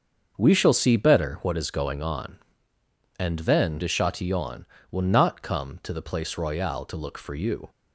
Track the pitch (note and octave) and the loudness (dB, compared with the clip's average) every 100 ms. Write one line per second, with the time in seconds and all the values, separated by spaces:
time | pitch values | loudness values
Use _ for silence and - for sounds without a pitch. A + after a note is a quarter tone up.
0 | _ _ _ - A#2 F#3+ E3+ B2 B2+ A2+ | _ _ _ 2 4 6 6 4 4 4
1 | D3+ A#2+ C#2+ D2+ F2+ E2 D2 D#2 C#2+ C#2+ | 6 4 2 -4 -2 -2 -4 -2 -2 -2
2 | D#2 C#2+ - - _ _ _ _ _ _ | -4 -6 -8 -16 _ _ _ _ _ _
3 | _ - F2+ E2 D#2+ D#3 F#2 D#2 F2 - | _ -6 -4 -2 2 2 2 -2 -4 0
4 | F2+ - F2+ F#2 C2+ A#1 - - _ F#2 | -2 -2 -2 -2 -4 -10 -16 -20 _ -2
5 | F#2 A2 E3+ - - E2+ C2+ D#2 - D#2+ | 2 4 2 -2 -6 -4 -4 -10 -8 -8
6 | - E2+ D#2+ - D#2 D#2 F#2 C2+ - E2 | -6 -6 -6 -4 -4 -2 -4 -4 -8 -8
7 | D2 - - D2 G#2+ G2+ - _ _ | -8 -10 -10 -6 -4 -4 -10 _ _